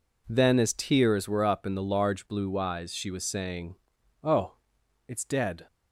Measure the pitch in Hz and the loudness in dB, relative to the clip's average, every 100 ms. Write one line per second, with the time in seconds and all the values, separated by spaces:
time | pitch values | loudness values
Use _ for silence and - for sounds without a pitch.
0 | _ _ - 113 127 127 113 - - 139 | _ _ -2 4 6 6 4 -2 0 4
1 | 117 104 101 104 107 98 98 95 98 101 | 4 2 0 0 2 0 -2 -4 -2 0
2 | 101 98 - 101 98 95 92 87 87 - | 0 -2 -4 -4 -2 -2 -4 -6 -8 -8
3 | 101 92 - 101 92 90 85 92 _ _ | -8 -6 -6 -4 -6 -6 -10 -14 _ _
4 | _ _ 151 143 92 _ _ _ _ _ | _ _ 0 0 0 _ _ _ _ _
5 | - 120 - 139 107 85 - _ _ | -14 -12 -4 -2 -2 -6 -16 _ _